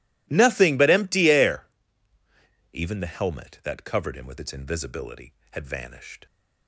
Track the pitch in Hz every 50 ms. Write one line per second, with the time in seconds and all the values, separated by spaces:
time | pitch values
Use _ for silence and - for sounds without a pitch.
0 | _ _ _ _ _ _ 139 175 240 247 - - 190 165 139 127 143 143 175 202
1 | 214 185 - 196 175 151 151 143 127 92 71 - _ _ _ _ _ _ _ _
2 | _ _ _ _ _ _ _ _ _ _ _ _ _ _ _ - 85 85 107 101
3 | 90 82 - - 107 92 76 58 - - - _ _ 76 67 - _ - - 107
4 | 80 78 67 71 64 65 64 82 80 - - 69 67 69 85 87 73 64 62 80
5 | 65 58 58 60 60 60 _ _ _ _ - - 73 65 69 65 60 58 58 53
6 | - - - _ - _ _ _ _ _ _ _ _